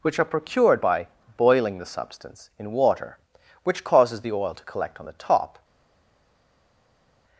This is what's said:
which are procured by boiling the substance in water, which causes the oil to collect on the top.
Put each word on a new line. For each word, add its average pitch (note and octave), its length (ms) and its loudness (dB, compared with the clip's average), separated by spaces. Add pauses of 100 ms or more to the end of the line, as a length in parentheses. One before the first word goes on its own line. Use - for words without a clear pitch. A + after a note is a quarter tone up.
which D#3+ 180 -2
are D#3+ 60 2
procured D#3+ 560 2
by F2 280 0 (280)
boiling A#2 420 2
the F2 80 -12
substance - 720 -14
in G#2 140 -12
water, A#2 460 0 (460)
which F3+ 200 -4
causes A#2 380 2
the A2+ 100 -8
oil G2+ 220 -4
to - 100 -20
collect - 380 -8
on D#2 60 -16
the D#2 60 -16
top. - 460 -2 (1800)